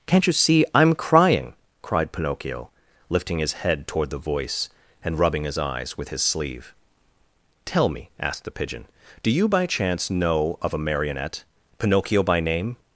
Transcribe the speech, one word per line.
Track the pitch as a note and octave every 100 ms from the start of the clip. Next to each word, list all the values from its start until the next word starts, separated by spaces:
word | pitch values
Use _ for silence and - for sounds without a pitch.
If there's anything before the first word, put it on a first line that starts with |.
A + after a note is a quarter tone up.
| -
"Can't | F#3
you | F3+
see? | D#3+ - D#3+ -
I'm | B2+ D#3+
crying," | D#3+ - D#3+ F#3 G2 B1 - _ _
cried | - E2+ D#2
Pinocchio, | - D2+ C#2 C#2 B1 - _ _ _ _
lifting | F2 - E2+
his | D2+
head | - F#2 D#2 C#2+
toward | - D2
the | C#2+
voice | D2+ C#2+ C2 - - _ _ _
and | E2+ D#2
rubbing | E2 D#2
his | D2 D2
eyes | C#2+ B1+ C2 -
with | C#2+
his | C2+
sleeve. | - E2 C#2+ B1 - _ _ _ _ _ _ _ _ _
"Tell | - F3+ A2+
me," | C#2+ - -
asked | D2 -
the | -
Pigeon, | - C#2+ A#1 A1 _ - -
"do | A2
you | C#3 G#3+
by | F#3+ F3+
chance | - F#2+ F2+ -
know | F#2 E2+ D#2+ D#2 -
of | E2+
a | D#2
Marionette, | D2+ D2+ D2 C#2 D2 - _ _ _ _
Pinocchio | G#2+ G2 - G#2
by | F#2 E2+
name?" | D#2+ E2 G#2 A#2+ _